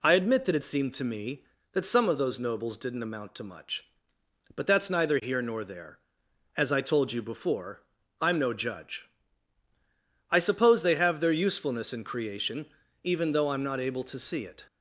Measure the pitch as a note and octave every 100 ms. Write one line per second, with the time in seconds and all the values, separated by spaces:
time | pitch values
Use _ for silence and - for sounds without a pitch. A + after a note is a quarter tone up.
0 | D3+ F#3 F#3+ C4 C4 D#3 - C#3+ C#3 -
1 | B2+ A2 G#2+ C#3+ _ _ _ F#3+ F3+ A#3+
2 | G#3+ C#3 C3 A#2 B2 A2 A#2 G#2 B2+ A#2+
3 | A2+ A2 G#2 - G2+ E2+ - - - _
4 | _ _ _ _ _ - C#3 G3 G3 F3
5 | D#3+ C#3+ A#2 B2+ A#2+ A2+ G2 F2+ D#2+ -
6 | _ _ _ _ _ - C#3 C#3 C3+ D3+
7 | B2 A#2 A2+ A2 F3+ A#2 F2+ G2+ _ _
8 | _ _ E3 F3 C3 G#2+ A#2 F#2 D#2 -
9 | - _ _ _ _ _ _ _ _ _
10 | _ _ _ F3 F#3+ G3+ A#3 A3+ F3 D#3
11 | F3 D#3 E3 D#3+ F#3+ - D3 A#2+ A2 A#2
12 | G#2+ A#2+ A2 G2+ - A#2+ D3+ _ _ _
13 | F#3 E3+ D#3+ D3+ D3 C#3 C#3 C3+ C3 B2+
14 | B2 C3 - D#3+ F#2+ - - _